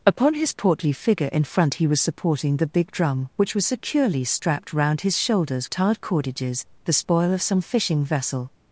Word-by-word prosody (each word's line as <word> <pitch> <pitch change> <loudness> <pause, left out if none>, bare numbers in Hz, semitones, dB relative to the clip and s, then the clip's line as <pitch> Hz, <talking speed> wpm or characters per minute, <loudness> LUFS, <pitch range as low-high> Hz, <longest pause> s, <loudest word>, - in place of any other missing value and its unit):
Upon 250 +9 +4
his 310 0 0
portly 170 -6 +1
figure 160 - 0
in 155 +1 +1
front 150 -1 +1
he 165 - 0
was 150 -2 +3
supporting 150 -3 0
the 165 - +1
big 175 +4 -1
drum, 135 -9 -2
which 200 -1 +1
was 200 -3 +1
securely 250 - 0
strapped 150 +6 -1
round 150 0 +1
his 195 -3 +1
shoulders 155 - 0
tarred 205 +5 0
cordages, 130 -6 -3 0.2
the 165 - 0
spoil 170 +4 +3
of 185 - -2
some 195 -1 +2
fishing 175 - 0
vessel. 135 -3 -3
165 Hz, 185 wpm, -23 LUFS, 140-195 Hz, 0.2 s, Upon